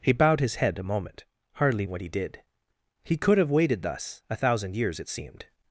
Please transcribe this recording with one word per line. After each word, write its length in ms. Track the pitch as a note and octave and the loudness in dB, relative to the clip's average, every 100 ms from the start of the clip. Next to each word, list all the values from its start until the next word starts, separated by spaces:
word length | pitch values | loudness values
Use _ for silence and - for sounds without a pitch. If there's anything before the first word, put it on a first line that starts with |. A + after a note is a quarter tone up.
He 100 | - | 2
bowed 280 | B2 D#3 D#3 | 4 4 4
his 160 | C3 | 0
head 240 | - A#2+ F2 | 0 -2 -2
a 40 | |
moment, 420 | F#2 G#2 F2+ - - _ _ | -4 -4 -4 -14 -20 _ _
hardly 320 | - C#3+ A2 G2 | -2 0 0 -4
what 120 | F#2 | -6
he 80 | E2+ | -6
did. 340 | G2 F2+ - _ _ _ _ _ _ | -4 -4 -8 _ _ _ _ _ _
He 120 | - D#3+ | -4 0
could 220 | - G3+ | 4 4
have 120 | D3+ | 4
waited 320 | D3 E3 G#2+ | 4 4 0
thus 400 | E2 C2+ - - _ | -2 -6 -12 -16 _
a 60 | A2+ | -2
thousand 400 | C3 A#2 G2 G2+ | 0 0 -2 -2
years 240 | A2 D#2+ | -2 -4
it 80 | D#2 | -10
seemed. 380 | - - - - _ _ | -10 -12 -16 -20 _ _